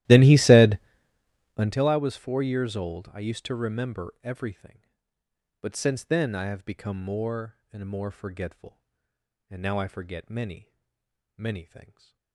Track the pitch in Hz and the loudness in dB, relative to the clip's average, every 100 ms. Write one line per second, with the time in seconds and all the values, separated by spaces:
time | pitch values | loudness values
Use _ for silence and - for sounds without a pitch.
0 | - 123 135 147 - 117 113 104 _ _ | 10 10 10 8 10 10 8 4 _ _
1 | _ _ _ _ _ - 107 135 143 151 | _ _ _ _ _ -4 -4 0 0 0
2 | 139 - - 131 135 127 123 104 87 85 | -2 -8 -8 -6 -4 -4 -6 -6 -8 -10
3 | - 104 107 113 - 120 117 110 127 107 | -14 -10 -8 -8 -10 -8 -6 -6 -8 -10
4 | 87 _ 120 123 117 95 - - _ _ | -14 _ -14 -10 -12 -12 -20 -20 _ _
5 | _ _ _ _ _ _ 107 - 143 131 | _ _ _ _ _ _ -12 -6 -6 -6
6 | - 165 143 98 98 101 - 98 104 95 | -4 -2 -2 -6 -8 -10 -12 -12 -10 -10
7 | 95 104 113 117 113 _ _ 107 98 98 | -8 -6 -6 -8 -12 _ _ -16 -12 -8
8 | 101 - 98 90 90 _ - _ _ _ | -10 -10 -14 -10 -12 _ -20 _ _ _
9 | _ _ _ _ _ 92 95 101 95 - | _ _ _ _ _ -10 -6 -6 -6 -10
10 | 90 85 - 113 113 82 - _ _ _ | -12 -14 -10 -10 -10 -12 -20 _ _ _
11 | _ _ _ - 113 98 80 - - _ | _ _ _ -12 -10 -10 -14 -20 -20 _
12 | _ _ _ | _ _ _